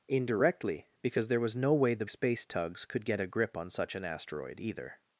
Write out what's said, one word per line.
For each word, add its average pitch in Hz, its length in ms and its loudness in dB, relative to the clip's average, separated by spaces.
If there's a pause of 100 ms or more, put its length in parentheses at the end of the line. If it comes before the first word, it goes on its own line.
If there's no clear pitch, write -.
Indirectly, 120 800 2 (140)
because 117 280 0
there 120 120 4
was 113 140 0
no 135 180 4
way 131 220 6
the 107 140 -4
space - 360 -2
tugs 85 400 -4
could 107 200 -6
get 104 140 0
a 98 80 -2
grip 110 280 0
on 85 140 -6
such 90 260 -4
an 95 80 -6
asteroid, 76 560 -6
either. 87 400 -8 (200)